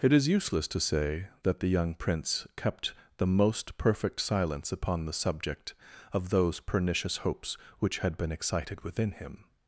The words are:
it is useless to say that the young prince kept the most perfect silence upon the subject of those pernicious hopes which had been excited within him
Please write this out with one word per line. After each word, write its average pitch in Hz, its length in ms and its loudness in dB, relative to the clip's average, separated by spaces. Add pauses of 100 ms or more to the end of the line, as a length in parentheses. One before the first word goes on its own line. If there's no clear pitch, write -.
it 131 100 6
is 143 160 6
useless 165 420 0
to - 100 -2
say 78 480 0 (160)
that 92 160 2
the 95 80 0
young 85 260 2
prince - 600 -2
kept - 400 -4 (220)
the 92 100 2
most 101 500 2
perfect - 420 0
silence 82 520 0
upon 85 340 -2
the 78 80 -4
subject - 640 -4 (360)
of 92 200 -2
those 90 280 4
pernicious 90 580 0
hopes - 420 -4 (220)
which - 180 0
had 87 180 -2
been 80 160 -2
excited - 540 -4
within 101 260 -2
him - 380 -14 (180)